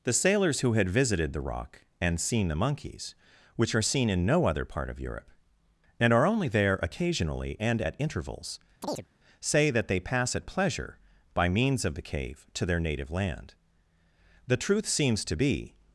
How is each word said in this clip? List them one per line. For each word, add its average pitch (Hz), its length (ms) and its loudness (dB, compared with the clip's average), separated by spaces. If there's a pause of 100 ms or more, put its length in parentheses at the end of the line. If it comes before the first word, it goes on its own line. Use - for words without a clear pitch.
The 123 100 0
sailors 190 480 2
who 123 120 2
had 101 160 4
visited 92 420 2
the 71 100 -6
rock, 60 400 -8 (180)
and 85 200 0
seen 104 280 0
the 78 80 0
monkeys, - 580 -4 (420)
which 113 200 0
are 110 80 4
seen 127 260 2
in 90 160 2
no 151 200 2
other 76 200 0
part 65 240 -6
of 62 100 -10
Europe, 60 300 -10 (720)
and 117 120 6
are 117 140 6
only 202 220 0
there 101 340 2
occasionally 76 800 -4
and 113 240 0
at 78 160 -2
intervals, 76 640 -6 (800)
say 151 320 2
that 113 160 2
they 92 140 2
pass 127 340 -2
at - 100 -4
pleasure 151 540 -4 (340)
by 87 160 2
means 123 360 2
of 80 100 -2
the 73 80 -10
cave 67 520 -8
to 98 120 -4
their 85 140 2
native 71 300 -4
land. 87 440 -4 (920)
The 123 80 4
truth 202 300 0
seems 123 400 2
to 80 100 -2
be 78 400 -2 (200)